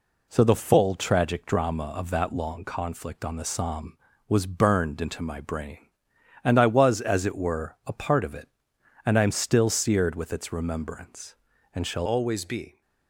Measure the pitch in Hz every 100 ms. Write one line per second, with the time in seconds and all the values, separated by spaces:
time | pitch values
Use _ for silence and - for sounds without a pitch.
0 | _ _ _ - 113 104 - 92 95 92
1 | - 95 82 87 - 101 82 80 73 78
2 | 87 85 87 87 80 82 85 - 85 82
3 | 80 - 80 80 78 - 85 78 78 _
4 | _ _ _ 107 92 87 107 98 80 71
5 | 80 - 82 71 73 80 73 71 _ _
6 | _ _ _ - 127 123 117 120 135 107
7 | - 98 98 95 87 80 78 _ - -
8 | - 147 80 71 - _ _ _ _ _
9 | - 107 104 - - 120 113 - - 101
10 | 87 82 80 85 - 82 82 80 76 -
11 | - - - _ _ _ _ 92 87 90
12 | 87 123 120 110 90 117 - _ _ _